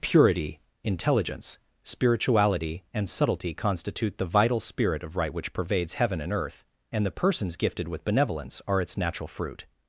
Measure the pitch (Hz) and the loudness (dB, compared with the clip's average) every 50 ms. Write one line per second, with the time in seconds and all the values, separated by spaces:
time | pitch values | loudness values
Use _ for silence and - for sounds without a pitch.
0 | - - - 165 131 104 85 87 78 78 80 _ _ _ _ _ - 113 95 85 | -6 4 6 8 8 8 6 2 -2 -4 -8 _ _ _ _ _ -4 -4 -2 0
1 | - 151 139 113 87 - 69 - - - - _ _ _ _ _ _ - - _ | 0 2 2 2 0 -2 -6 -6 -8 -10 -10 _ _ _ _ _ _ -4 0 _
2 | 131 120 120 113 - - 117 107 104 107 95 80 80 80 80 92 _ _ - 110 | 2 2 2 2 2 2 4 4 4 4 2 0 -2 -4 -6 -8 _ _ -4 -2
3 | 101 - - - 156 127 95 - - 87 80 - - 104 95 87 - 104 - - | -2 0 2 2 2 0 0 -2 -4 -6 -6 -2 -2 0 0 0 -4 -4 -2 -2
4 | 113 104 - - 95 85 90 104 110 120 123 113 - - - - 117 95 80 73 | -2 -2 -2 -2 -4 2 4 4 4 4 2 0 0 -2 0 0 0 0 0 -2
5 | - 80 85 92 82 78 78 85 - - _ - 87 87 104 92 87 82 - - | -6 -6 -2 -2 -2 -2 -2 -6 -6 -4 _ -4 -2 0 0 0 0 -2 0 0
6 | 123 107 98 82 76 85 101 98 78 69 - - _ _ _ _ _ _ - 110 | 0 0 0 -4 -2 -2 -2 -2 -4 -6 -10 -16 _ _ _ _ _ _ -2 -2
7 | 104 95 - - - 190 190 - 107 90 85 - - 90 - - 82 82 85 80 | -2 -2 -2 0 0 0 0 0 -2 -4 -2 -2 -2 -2 -2 -2 -6 -4 -6 -4
8 | _ 107 104 127 143 113 85 76 67 64 - - - - 98 95 90 - - 104 | _ 0 2 2 0 0 -2 -6 -6 -8 -8 -8 -2 0 0 0 0 0 -2 -2
9 | 90 85 - - 80 76 - - 87 73 67 - - _ _ _ _ | -2 -2 -4 -6 -10 -10 -6 -6 -6 -6 -6 -12 -18 _ _ _ _